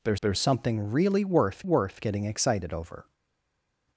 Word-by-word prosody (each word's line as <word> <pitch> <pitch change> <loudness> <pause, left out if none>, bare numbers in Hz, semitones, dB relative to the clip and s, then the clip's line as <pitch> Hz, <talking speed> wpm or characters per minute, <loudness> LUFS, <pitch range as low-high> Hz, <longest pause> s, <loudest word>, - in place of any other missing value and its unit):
There's 105 -3 -1
there's 100 -3 0
something 115 -6 0
really 195 - +2
worth 160 - +1
worth 160 - 0
getting 105 -3 -4
excited 105 - -1
over. 80 +1 -10
110 Hz, 135 wpm, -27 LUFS, 100-145 Hz, -, really